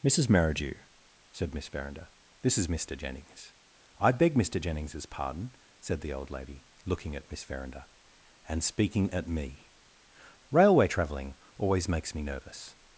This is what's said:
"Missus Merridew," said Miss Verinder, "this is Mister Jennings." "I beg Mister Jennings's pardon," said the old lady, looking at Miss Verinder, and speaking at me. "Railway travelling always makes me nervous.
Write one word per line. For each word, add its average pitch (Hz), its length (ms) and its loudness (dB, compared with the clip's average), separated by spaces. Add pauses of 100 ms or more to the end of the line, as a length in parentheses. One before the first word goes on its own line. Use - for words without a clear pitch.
"Missus 139 220 4
Merridew," 80 520 4 (540)
said 76 220 -6
Miss 73 140 -8
Verinder, 71 400 -10 (340)
"this 127 160 0
is 87 120 0
Mister 80 260 -4
Jennings." 67 580 -12 (460)
"I 113 140 6
beg 151 240 4
Mister 98 240 2
Jennings's 76 440 -6
pardon," 76 520 -8 (240)
said 76 220 -4
the 73 100 -6
old 67 180 -8
lady, 67 360 -12 (180)
looking 82 320 -4
at 69 120 -12
Miss - 140 -12
Verinder, 67 440 -10 (600)
and 80 160 -4
speaking 98 480 0
at 87 160 -4
me. 76 460 -6 (800)
"Railway 165 340 8
travelling 73 480 -2 (220)
always 95 320 2
makes 80 260 -2
me 78 80 -4
nervous. - 540 -10 (220)